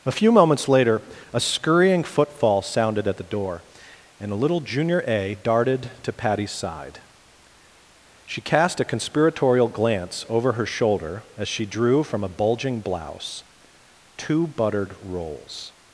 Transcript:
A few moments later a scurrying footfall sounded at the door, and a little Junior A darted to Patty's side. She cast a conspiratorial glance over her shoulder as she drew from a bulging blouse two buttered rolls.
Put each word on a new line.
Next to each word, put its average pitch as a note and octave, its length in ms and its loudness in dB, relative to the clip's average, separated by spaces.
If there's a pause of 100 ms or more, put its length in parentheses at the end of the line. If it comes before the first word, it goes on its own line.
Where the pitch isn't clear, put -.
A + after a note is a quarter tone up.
A C3 80 -2
few G#3+ 220 4
moments E3 380 6
later A#2 320 6 (320)
a A#2+ 60 2
scurrying F3 640 2
footfall A2 580 2
sounded G#2+ 440 0
at F#2+ 120 -2
the F#2+ 60 -10
door, F#2 400 -6 (540)
and G2+ 140 -8
a G2+ 100 -2
little E3 200 0
Junior D3+ 440 -2
A G#2 380 -2
darted A#2+ 460 2 (140)
to A#2 100 -4
Patty's G#2 380 -2
side. D2+ 500 -10 (1200)
She - 160 -10
cast D#3+ 400 2
a C3 60 0
conspiratorial B2+ 840 2
glance G#2 600 -2
over A#2 240 0
her A2 120 -2
shoulder G2 580 -2 (120)
as G#2 120 -6
she - 180 -4
drew A#2+ 380 2
from G#2 200 -4
a F#2+ 60 -6
bulging A#2 500 -2
blouse E2 640 -8 (720)
two D#3+ 300 -2
buttered G#2 560 -2
rolls. E2+ 680 -10 (220)